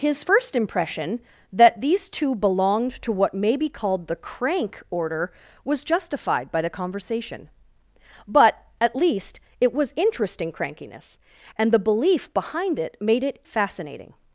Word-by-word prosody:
His 295 0 +2
first 410 - +4
impression 205 -1 -2 0.3
that 235 +1 +7
these 380 +8 +1
two 270 -5 -1
belonged 200 +5 +1
to 230 - -3
what 195 -2 +1
may 210 +6 +1
be 310 +1 -1
called 190 - -3
the 165 - -3
"crank" 250 - -4
order 170 0 -3 0.3
was 285 0 -1
justified 320 - -1
by 165 - +1
the 170 +1 -2
conversation. 200 +5 -6 0.8
But, - - +6 0.2
at 235 +1 +3
least, 265 - 0 0.2
it 250 -1 +4
was 290 -2 -1
interesting 210 - 0
crankiness, - - -8 0.4
and 220 +1 +2
the 225 - +6
belief 235 - +2
behind 345 +1 -2
it 160 - -5
made 225 +5 +2
it 275 - -4
fascinating. 195 -8 -4
225 Hz, 145 wpm, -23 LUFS, 190-290 Hz, 0.8 s, that